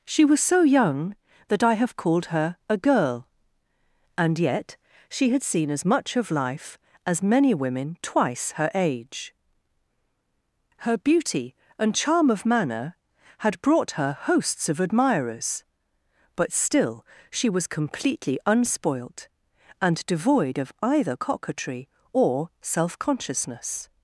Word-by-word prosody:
She 315 - +5
was 295 -1 +5
so 360 0 +5
young 205 - +3 0.3
that 210 0 +1
I 230 -1 +6
have 245 +1 -1
called 175 0 0
her 165 +1 -2
a 215 - +2
girl, 170 - +2 0.9
and 165 -1 +1
yet 170 - -2 0.3
she 270 -4 +1
had 265 +2 +1
seen 160 -5 0
as 145 +1 -3
much 270 +6 +1
of 245 -7 -1
life 135 0 -4 0.3
as 180 0 -1
many 250 +5 +5
women 135 0 -4
twice 125 - -1
her 155 -1 -1
age. 165 - -3 1.4
Her 230 -1 -1
beauty 225 - +1 0.2
and 215 -1 0
charm 320 -1 +4
of 220 -3 0
manner 160 - 0 0.4
had 205 -4 -1
brought 300 +1 +3
her 140 -2 -3
hosts 325 - 0
of 160 - -2
admirers, 185 - 0 0.7
but - - -1
still 115 0 +1 0.2
she 250 - 0
was 185 -4 -1
completely 150 - -3
unspoilt, 180 - 0 0.5
and 175 -4 +1
devoid 175 - +1
of 135 -2 -5
either 285 -1 +1
coquetry 140 - -6 0.2
or 170 - +1
self 170 0 -1
consciousness. 285 -4 -4
180 Hz, 130 wpm, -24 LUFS, -, 1.4 s, I